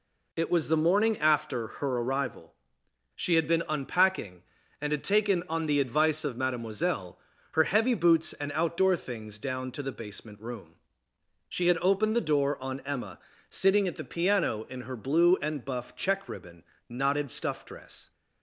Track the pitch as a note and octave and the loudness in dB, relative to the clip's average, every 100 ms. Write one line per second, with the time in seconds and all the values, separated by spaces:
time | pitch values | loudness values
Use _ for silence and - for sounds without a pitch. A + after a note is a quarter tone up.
0 | _ _ _ - E3 E3+ C#3 D#3+ D#3+ G3 | _ _ _ -4 2 2 4 4 4 4
1 | A3 G#3+ D#3 D3 - B2+ A2 - C#3 B2 | 2 2 2 2 0 -4 -4 -4 -2 0
2 | A#2+ C3+ C3 G2+ E2 _ _ _ _ _ | 0 -2 -2 -6 -18 _ _ _ _ _
3 | _ - - E3 D3 E3 E3 D3+ C3+ F3+ | _ -6 2 2 2 0 0 -4 -2 2
4 | F#3 F3+ G2+ F2+ _ _ _ _ D3 D3 | 2 2 -10 -14 _ _ _ _ -4 -2
5 | - G#3 G#3 F3+ - D#3+ D#3 C#3+ C3 C3+ | 2 2 2 -2 0 -4 0 0 2 2
6 | D#3 D3 D3 A#2+ C3 B2 A2+ G#2+ F3 A#2+ | 2 2 -2 -2 -4 -2 -4 -2 0 -2
7 | F2+ - _ _ _ - D#3 G#3 A3+ G3+ | -6 -14 _ _ _ 0 2 2 2 2
8 | E3+ E3 - - D3 D3 E3+ - F#3+ F3 | 4 4 2 -4 -4 0 -2 2 2 2
9 | - A2+ G#2+ G2+ C3+ C3 C3 B2 C3+ A#2 | -4 -8 -6 -6 -4 -4 -4 -4 -6 -6
10 | G#2+ - A2 G#2 A2+ A2+ E2 E2 _ _ | -8 -8 -10 -10 -8 -8 -12 _ _ _
11 | _ _ _ _ _ - F3 E3+ F3 F#3+ | _ _ _ _ _ 0 2 4 2 2
12 | G#3+ A3+ D3+ D3 C#3 C#3+ C3 C3+ C3+ C3+ | 2 2 2 2 2 0 -4 -4 -4 -4
13 | G2+ E2+ _ _ _ - F#3+ G3+ F#3+ D3 | -4 -10 _ _ _ 2 4 4 0 -4
14 | C#3 E3+ F3 G3+ C#3+ A2 A2+ C3 A#2 A#2+ | -8 -2 0 2 0 -2 -6 -8 -6 -6
15 | B2 D#3+ F3 F#3 D3+ D3+ A#2 B2 - - | 0 4 4 4 0 -4 -4 -6 -6 -4
16 | - F#3+ - G2+ F2+ E2+ _ _ _ A#2+ | -2 -2 -4 -10 -10 -18 _ _ _ -2
17 | C#3 C#3+ C#3+ - D3 C3 - F2 - - | 0 0 0 -2 -2 -6 -10 -12 -8 -10
18 | - _ _ _ | -10 _ _ _